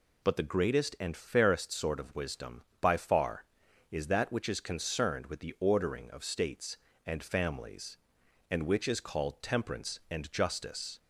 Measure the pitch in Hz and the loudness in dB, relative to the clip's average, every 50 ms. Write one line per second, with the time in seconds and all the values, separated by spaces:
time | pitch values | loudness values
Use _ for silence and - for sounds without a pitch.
0 | _ _ _ _ _ 98 87 - 80 76 - 92 90 - 127 143 143 - - _ | _ _ _ _ _ 2 2 2 -4 0 2 2 4 4 4 2 0 0 -6 _
1 | 95 87 80 - - - - 123 113 101 90 - - - - - - 80 73 69 | -6 -6 -6 -8 -12 2 4 6 8 8 6 4 0 -8 -6 -2 0 -2 -2 -2
2 | 71 69 - 71 69 67 - - 69 62 60 60 - _ _ _ - 90 87 85 | -6 -8 -6 -6 -6 -6 -6 -10 -10 -12 -12 -14 -18 _ _ _ 4 4 4 4
3 | - - 92 80 69 60 53 - - _ _ _ _ _ _ _ _ _ - 80 | 4 4 4 4 4 2 -4 -8 -14 _ _ _ _ _ _ _ _ _ -6 -6
4 | 78 76 95 104 127 - 120 113 - - 98 - - - 90 80 - - - - | 0 2 2 2 2 0 -2 -4 -2 -2 -4 -4 -4 -4 -6 -4 -2 -4 0 2
5 | 123 98 71 65 64 73 78 - - 82 - _ 90 98 104 101 95 73 65 60 | 0 0 0 -4 -6 -8 -10 -8 -8 -10 -6 _ 4 4 4 4 2 0 -4 -6
6 | 60 60 - 71 - - - - 90 76 - _ - - - _ _ _ _ _ | -10 -14 -14 -10 -8 -8 -2 -2 -2 -2 -2 _ -12 -12 -12 _ _ _ _ _
7 | _ - 82 78 - - - 92 87 85 71 62 57 55 50 50 - - - _ | _ -4 -4 -4 -4 -2 0 0 2 0 -2 -4 -10 -12 -12 -12 -14 -14 -14 _
8 | _ _ _ _ _ _ _ _ _ _ 92 85 76 78 98 107 - 139 117 - | _ _ _ _ _ _ _ _ _ _ -2 -2 2 2 2 2 2 0 -2 -2
9 | - - - 76 71 71 - _ - - 127 120 - - 71 58 - - - - | -4 -4 -2 -2 -2 -2 -4 _ -4 -2 -2 -2 0 -2 -6 -6 -6 -10 -10 -10
10 | _ _ 85 80 76 - - - 95 87 - - - - - - - - - - | _ _ -6 -6 -6 -6 0 0 0 0 0 -6 -8 -8 -8 -8 -8 -10 -10 -12
11 | _ | _